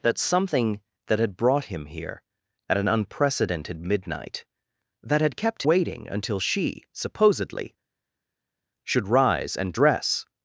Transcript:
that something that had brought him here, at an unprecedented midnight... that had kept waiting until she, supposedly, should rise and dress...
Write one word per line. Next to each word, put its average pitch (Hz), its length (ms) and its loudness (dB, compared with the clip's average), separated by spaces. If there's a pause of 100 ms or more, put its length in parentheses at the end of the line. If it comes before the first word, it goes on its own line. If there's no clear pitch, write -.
that 117 160 2
something 131 640 2 (260)
that 107 120 4
had 104 180 0
brought 131 280 4
him 80 200 -6
here, 82 360 -10 (480)
at 95 80 4
an 101 100 2
unprecedented 98 920 -2
midnight... 87 640 -4 (580)
that 147 180 0
had 151 140 0
kept - 280 -4
waiting 131 460 0
until 104 300 -4
she, - 540 -4
supposedly, - 840 0 (1080)
should 104 240 -2
rise 101 480 2
and 92 180 -4
dress... 127 520 0 (180)